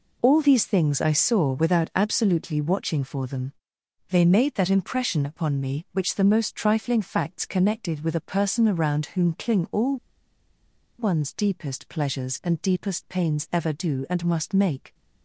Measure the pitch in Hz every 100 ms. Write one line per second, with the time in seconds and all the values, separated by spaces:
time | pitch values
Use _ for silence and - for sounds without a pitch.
0 | _ _ 247 311 294 254 - 190 151 139
1 | 160 151 - 220 139 131 160 175 160 180
2 | 214 - 208 170 - 151 147 185 - 151
3 | 135 139 131 135 131 _ _ _ _ _
4 | _ 185 170 196 277 - 185 190 - 254
5 | 247 151 143 - 156 139 131 143 - 190
6 | 180 - 196 214 220 - 214 220 - 233
7 | 190 185 151 - - 190 190 220 - 151
8 | 160 160 - 196 202 - 226 170 151 147
9 | 151 185 175 165 - 208 165 196 254 269
10 | _ _ _ _ _ _ _ _ _ _
11 | 214 165 147 - 208 185 143 131 - 160
12 | 143 135 127 - 175 165 - 180 202 180
13 | _ 185 165 151 - 170 160 151 175 131
14 | 135 180 170 165 - 190 196 139 - _
15 | _ _